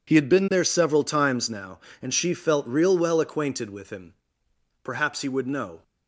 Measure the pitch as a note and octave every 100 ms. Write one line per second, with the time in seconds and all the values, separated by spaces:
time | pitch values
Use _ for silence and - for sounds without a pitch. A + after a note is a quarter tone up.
0 | - D#3 C3+ F#3 F#3+ F#3 D#3+ F3 E3 D3
1 | C#3+ D3+ C#3+ B2 A2 G#2+ F#2+ F#2 - -
2 | B2+ - F3 E3+ - D3 A#2+ C3+ F3+ F3+
3 | E3+ E3 D3+ - C#3+ C3 A2 G2 F#2+ G2
4 | F2 _ _ _ _ _ _ _ - B2
5 | D3 - C#3 C3 B2+ C#3 G2+ E2 _ _